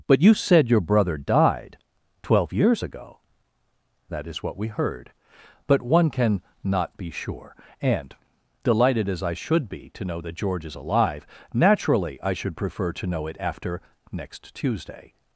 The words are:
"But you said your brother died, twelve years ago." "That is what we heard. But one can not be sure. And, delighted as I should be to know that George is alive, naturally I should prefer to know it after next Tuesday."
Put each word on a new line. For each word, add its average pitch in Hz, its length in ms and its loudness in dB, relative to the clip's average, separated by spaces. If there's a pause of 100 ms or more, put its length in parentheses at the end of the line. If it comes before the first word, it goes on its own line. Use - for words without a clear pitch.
"But 135 140 6
you 208 120 10
said 160 360 4
your 113 120 6
brother 90 360 2
died, 80 600 0 (460)
twelve 98 280 2
years 190 320 0
ago." - 380 -10 (880)
"That 76 180 -6
is 82 160 -10
what 82 140 -6
we 107 120 -4
heard. 107 420 -4 (560)
But 139 160 4
one 156 260 4
can 113 320 0 (220)
not 95 340 -2
be 87 140 -6
sure. - 440 -10 (260)
And, 95 340 -2 (480)
delighted 117 460 2
as 90 140 -4
I 95 100 -2
should 139 360 -4
be 80 220 -14
to - 140 -10
know 87 160 -4
that 85 140 -10
George 92 300 -4
is 78 100 -10
alive, 80 520 -2 (260)
naturally 117 720 2
I 98 100 -2
should 90 240 -6
prefer 92 360 -4
to - 140 -6
know 80 200 -4
it 80 120 -10
after 87 420 -6 (320)
next - 420 -12
Tuesday." - 600 -6 (200)